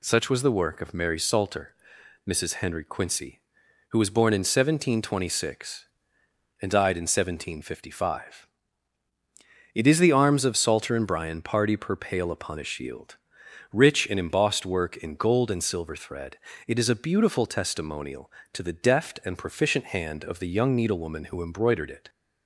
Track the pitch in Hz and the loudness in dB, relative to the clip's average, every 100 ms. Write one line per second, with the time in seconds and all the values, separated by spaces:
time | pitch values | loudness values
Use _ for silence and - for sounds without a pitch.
0 | - 117 - 127 139 104 82 - - 87 | 2 0 2 0 2 2 0 -4 -10 -4
1 | 85 80 - 110 101 - 69 _ - - | -2 -2 0 0 0 -6 -14 _ -20 -20
2 | - _ - 90 85 - 92 82 76 - | -20 _ -4 -2 -2 -4 -4 -4 -8 -6
3 | 90 - 64 - _ _ _ _ _ 113 | -4 -4 -8 -18 _ _ _ _ _ 0
4 | 101 113 113 101 92 - 135 151 139 113 | 2 4 4 4 2 2 2 0 0 -2
5 | - 98 90 - 78 - - - _ _ | 0 -4 -2 -4 -6 -8 -14 -16 _ _
6 | _ _ _ _ _ _ 95 101 95 85 | _ _ _ _ _ _ 0 4 4 2
7 | 85 - 92 82 - 80 - - 85 - | 0 0 0 -4 -8 -10 -10 -12 -12 -4
8 | 92 73 - - _ _ _ _ _ _ | -4 -4 -10 -20 _ _ _ _ _ _
9 | _ _ _ _ _ _ _ - 123 160 | _ _ _ _ _ _ _ 4 6 8
10 | 180 135 143 143 131 107 - 110 - 117 | 8 8 6 6 2 2 4 2 2 0
11 | 101 82 80 80 - 107 104 104 - 95 | 0 0 -2 -6 -2 0 2 0 -2 -6
12 | - 92 87 82 - 78 71 - 64 58 | -4 -4 -2 -6 -10 -10 -10 -8 -10 -10
13 | - - _ _ - - - 101 143 147 | -16 -20 _ _ -20 -20 -6 6 6 6
14 | - 98 85 92 104 - 95 90 87 - | -2 -2 0 2 2 2 -2 0 -2 -4
15 | 80 76 110 123 117 90 - 90 80 78 | -10 -2 2 2 2 -2 -2 -4 -6 -12
16 | - 69 67 - - - - 117 113 110 | -12 -12 -12 -14 -20 -16 -4 0 2 0
17 | 156 190 220 - 110 - 90 - 78 73 | 0 2 2 2 -2 -2 -4 -4 -6 -6
18 | 71 67 - - - - 87 78 123 135 | -8 -12 -16 -20 -14 -8 -8 0 4 4
19 | - - - 90 82 - - 139 - 95 | 0 -10 -8 -8 -10 -2 0 0 -2 -6
20 | 80 76 - 92 90 95 131 123 113 92 | -4 -8 -10 -8 -4 0 2 2 2 -2
21 | 80 78 73 90 85 87 117 104 71 65 | -4 -8 -8 -8 -8 0 0 0 -4 -12
22 | - _ _ _ | -20 _ _ _